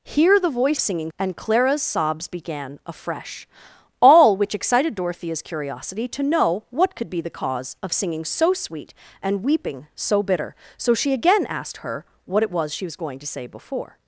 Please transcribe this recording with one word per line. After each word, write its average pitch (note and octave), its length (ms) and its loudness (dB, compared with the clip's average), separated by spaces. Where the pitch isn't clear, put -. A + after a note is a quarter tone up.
Here F#4 360 4
the F4 100 2
voice C4+ 300 0
singing E3 400 -2
and F#3+ 180 -2
Clara's B3+ 460 0
sobs D#3 460 -2
began D3 580 -8
afresh, - 600 -10
all C4 340 10
which G3 180 0
excited B3+ 400 0
Dorothea's F3 480 -4
curiosity D3+ 680 -6
to C#4+ 140 -6
know B3 480 0
what E4+ 260 0
could F#3 120 -6
be F3 120 -2
the D#3+ 100 -6
cause C3 520 -4
of F3+ 100 -4
singing E3 320 -2
so E4+ 280 2
sweet - 420 -6
and G3 200 -2
weeping E3 520 -2
so G#3 280 2
bitter, E3 320 -2
so A#3 180 2
she C4+ 180 0
again D#4+ 360 2
asked C3+ 300 -8
her C3 260 -8
what G3+ 180 2
it G#3 80 -2
was D#3 220 -2
she F#3+ 140 -6
was D#3+ 100 -10
going C#3 220 -8
to C#3+ 80 -12
say B2 200 -8
before. - 500 -10